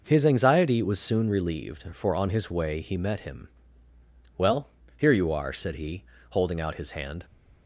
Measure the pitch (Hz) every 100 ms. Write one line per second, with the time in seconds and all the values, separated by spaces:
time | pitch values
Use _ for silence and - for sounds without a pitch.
0 | - 151 147 127 131 160 170 117 98 101
1 | - 113 113 101 85 78 50 - 87 -
2 | 104 82 98 110 - 85 80 78 - 95
3 | 98 104 71 - - _ - - _ -
4 | _ - _ - 92 131 - _ - -
5 | 151 110 85 76 69 - 90 73 78 90
6 | - - - 98 90 85 80 73 78 -
7 | 69 80 - - _ -